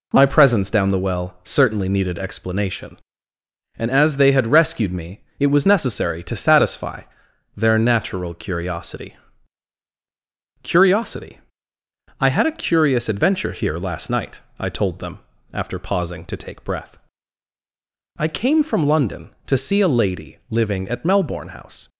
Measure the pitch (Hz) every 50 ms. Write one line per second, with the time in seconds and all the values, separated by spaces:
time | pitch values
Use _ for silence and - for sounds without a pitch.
0 | _ _ - 135 139 139 - - 147 123 117 104 95 - - 104 98 98 98 92
1 | 92 95 90 90 90 90 - - _ - - 147 135 113 110 104 95 95 98 98
2 | 92 90 87 - 95 92 - - - 90 90 101 104 95 - - - - - -
3 | _ _ _ _ _ _ _ _ _ _ _ _ _ _ _ - 117 117 131 139
4 | 151 160 143 135 139 139 135 139 117 113 131 160 160 - - - 110 87 90 87
5 | 82 85 98 _ _ _ _ _ 143 143 143 143 143 196 202 190 - 127 - -
6 | 95 85 80 85 90 - 110 - - 156 156 147 120 98 - - - - - -
7 | - _ _ _ _ _ _ _ _ _ _ 107 113 113 110 110 113 120 120 113
8 | - - - 92 90 87 87 _ - - 90 85 85 90 85 85 - - - -
9 | - 95 - _ _ _ _ _ _ _ _ _ _ _ _ _ _ _ _ _
10 | _ _ _ _ _ _ _ _ _ _ _ _ - - - 170 190 185 185 220
11 | 226 - - - - 82 - - _ _ _ _ _ _ _ _ _ _ _ _
12 | _ _ - _ - 165 131 175 240 320 311 - - - 165 165 156 143 131 120
13 | - - 101 101 151 185 196 - - 90 92 - 113 85 78 87 90 92 82 78
14 | - - 120 120 90 - - - _ _ _ - 92 95 - - 107 95 85 95
15 | 92 87 90 101 _ _ _ _ _ _ - 107 95 - 95 90 - - 101 90
16 | 87 82 85 85 82 - 92 - - - 82 - - - 92 82 - - - -
17 | _ _ _ _ _ _ _ _ _ _ _ _ _ _ _ _ _ _ _ _
18 | _ _ _ - 156 165 - - - 262 311 320 294 - - 185 147 143 151 156
19 | 131 95 78 73 78 - _ _ _ - 135 127 - - 196 202 202 170 131 117
20 | 107 95 92 - 78 71 - _ _ _ 107 113 113 101 101 95 95 95 120 123
21 | - 170 196 202 180 120 95 78 78 - - - - - - - - _ _